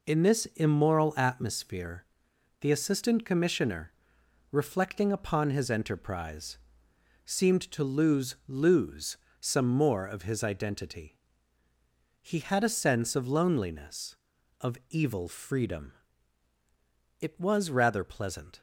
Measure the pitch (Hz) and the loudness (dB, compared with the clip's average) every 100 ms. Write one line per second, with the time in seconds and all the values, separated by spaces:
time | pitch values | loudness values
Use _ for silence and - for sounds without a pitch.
0 | - 156 185 226 - - 156 147 151 160 | 0 4 4 4 -2 0 4 6 6 4
1 | 156 135 131 127 123 - - 92 87 87 | 2 2 0 0 -6 -6 -8 -8 -8 -12
2 | _ _ _ _ _ _ 143 147 - 196 | _ _ _ _ _ _ 0 0 0 -2
3 | - 233 226 175 170 - 139 85 78 _ | 2 0 2 0 0 0 -2 -2 -8 _
4 | _ _ _ _ _ 143 143 190 185 - | _ _ _ _ _ -2 -2 -2 -2 0
5 | 202 196 - 160 147 139 123 110 110 92 | 0 0 0 0 2 0 0 -2 -2 -6
6 | - 90 82 78 - - _ _ _ _ | -6 -6 -8 -10 -14 -16 _ _ _ _
7 | _ _ - - 185 185 - - 135 139 | _ _ -10 0 4 2 0 -4 -2 2
8 | 160 143 131 - - 135 160 175 82 73 | 4 4 0 -10 -10 2 4 4 2 -6
9 | - - _ _ - 147 123 127 151 104 | -10 -12 _ _ -2 0 2 4 4 2
10 | 95 101 90 110 110 98 104 98 85 87 | -2 -8 -6 -4 -2 -2 -4 -6 -10 -12
11 | 78 _ _ _ _ _ _ _ _ _ | -16 _ _ _ _ _ _ _ _ _
12 | _ _ - 165 - 196 226 - 156 120 | _ _ -8 -8 -2 0 0 2 2 2
13 | 117 143 127 151 180 147 92 78 73 - | 2 -2 0 2 2 2 -2 -6 -14 -14
14 | - - _ _ _ _ 127 120 _ 160 | -14 -16 _ _ _ _ -6 -6 _ -2
15 | 143 101 85 - - 139 110 85 71 _ | -2 -2 -8 -12 -6 -2 -2 -6 -10 _
16 | _ _ _ _ _ _ _ _ _ _ | _ _ _ _ _ _ _ _ _ _
17 | _ _ 156 - 180 208 175 127 120 104 | _ _ -10 -4 0 0 0 4 4 2
18 | 87 - 101 90 76 - | -6 -6 -8 -8 -16 -20